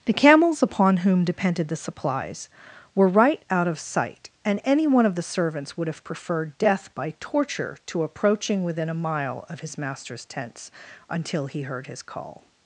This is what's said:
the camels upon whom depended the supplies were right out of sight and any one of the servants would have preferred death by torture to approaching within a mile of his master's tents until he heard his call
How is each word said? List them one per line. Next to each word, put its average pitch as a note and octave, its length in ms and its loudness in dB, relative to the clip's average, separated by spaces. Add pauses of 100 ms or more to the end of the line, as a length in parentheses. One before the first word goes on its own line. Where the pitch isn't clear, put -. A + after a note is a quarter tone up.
the A3+ 80 2
camels D#4 500 6
upon F#3+ 340 4
whom F#3 260 4
depended F3 440 0
the D#3 80 -4
supplies - 760 -6 (460)
were G3 120 6
right A3 420 4
out F3+ 180 2
of E3 120 -2
sight - 500 -4 (140)
and G3+ 220 0
any D4 220 4
one B3+ 180 6
of F#3+ 100 2
the F3 60 -2
servants D#3+ 560 -4
would E3+ 100 -4
have D#3 160 -8
preferred D#3+ 540 -6
death G3 380 0
by C#3+ 240 -6
torture - 580 -4 (100)
to E3 160 -4
approaching G3+ 600 0
within E3 260 -4
a E3 40 -4
mile D3+ 540 -4
of D#3+ 140 -12
his - 160 -12
master's C3+ 480 -10
tents - 460 -12 (380)
until D#3+ 360 -4
he D3 160 -8
heard C3+ 260 -8
his B2+ 140 -14
call - 420 -14 (220)